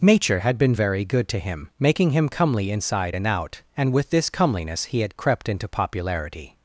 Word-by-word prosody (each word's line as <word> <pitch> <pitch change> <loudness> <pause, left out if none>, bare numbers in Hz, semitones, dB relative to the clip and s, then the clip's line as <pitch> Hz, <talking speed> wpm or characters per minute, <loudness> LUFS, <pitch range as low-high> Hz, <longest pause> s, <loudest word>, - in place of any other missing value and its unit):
Nature 195 - +6
had 125 +5 +1
been 130 -1 +4
very 100 -4 +1
good 120 +5 0
to 100 - -3
him, 85 -4 -8
making 155 +4 +3
him 155 0 +3
comely 125 - 0
inside 95 -3 -2
and 95 +3 -3
out, 95 -8 -3 0.2
and 135 -2 +1
with 140 0 +1
this 165 -1 +3
comeliness 90 - 0
he 120 - -3
had 105 -3 -4
crept - - -1
into - - -3
popularity. 90 -4 -5
110 Hz, 200 wpm, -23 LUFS, 95-140 Hz, 0.2 s, Nature